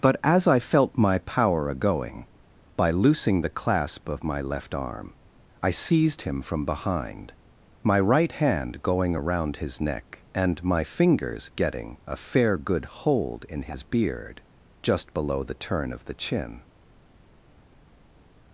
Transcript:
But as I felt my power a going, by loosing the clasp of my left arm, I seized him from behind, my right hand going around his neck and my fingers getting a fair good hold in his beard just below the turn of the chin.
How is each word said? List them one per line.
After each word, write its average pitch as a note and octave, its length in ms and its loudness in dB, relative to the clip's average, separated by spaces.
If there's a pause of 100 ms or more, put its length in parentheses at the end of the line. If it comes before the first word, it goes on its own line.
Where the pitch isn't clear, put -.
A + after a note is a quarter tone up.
But C3 220 4
as F3 240 4
I C#3+ 100 6
felt - 400 2
my G2 220 4
power F2 500 0
a C#2 60 -4
going, C2 500 -2 (500)
by F2 140 2
loosing G2 520 4
the D#2 120 -2
clasp - 560 -2
of C#2+ 140 -6
my D2 180 -2
left C#2 320 -6
arm, A#1 420 -8 (460)
I F#2 80 0
seized D#3+ 540 0
him C#2 180 -4
from D2+ 240 -4
behind, C#2 680 -4 (500)
my G2+ 160 4
right C3 320 4
hand D#2+ 500 0
going F2+ 340 0
around D#2+ 440 -2
his C#2+ 240 -6
neck D2 420 -4 (100)
and F2+ 300 0
my F2 220 2
fingers C#2 720 0
getting B1+ 420 -4 (100)
a C#2 80 -6
fair A2+ 420 2
good D2 280 -2
hold D2 640 -2
in D2 140 -6
his C#2 200 -10
beard C2 580 -4 (400)
just - 320 0
below C#2+ 300 -2
the C2 160 -8
turn D2 320 -4
of A#1+ 140 -14
the C#2+ 80 -8
chin. B1+ 500 -6 (1900)